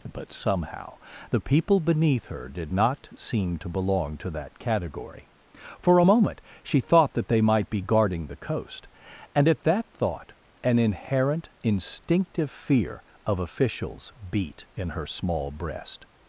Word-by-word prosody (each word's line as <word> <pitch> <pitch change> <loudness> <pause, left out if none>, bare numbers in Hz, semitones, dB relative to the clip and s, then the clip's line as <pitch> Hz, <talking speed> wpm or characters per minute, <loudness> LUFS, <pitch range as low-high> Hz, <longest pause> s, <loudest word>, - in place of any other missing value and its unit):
But - - -11
somehow 90 -6 -4 0.3
the - - +1
people 165 +8 +3
beneath 155 - +2
her 60 - -10
did 80 +4 -7
not 115 +9 +1
seem 95 -7 -2
to 85 +2 -9
belong 95 -4 -1
to 90 - -6
that 75 -4 -9
category. 105 - -5 0.5
For 180 0 +7
a 175 - +7
moment 210 +2 +5 0.2
she 145 -4 +2
thought 165 -1 +5
that 120 - -3
they 115 -2 +4
might 110 -1 +3
be 105 -3 -1
guarding 95 -5 +2
the - - -11
coast, - - -7 0.5
and 145 +1 +6
at 165 - +3
that 190 +9 +2
thought - - -4 0.3
an 120 -1 +4
inherent 130 - 0
instinctive 155 - 0
fear 125 - 0 0.2
of 105 -3 0
officials 90 -2 -3 0.2
beat 95 -9 -4
in - - -5
her - - -6
small 80 -6 -3
breast. 75 - -9
110 Hz, 150 wpm, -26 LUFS, 90-150 Hz, 0.5 s, For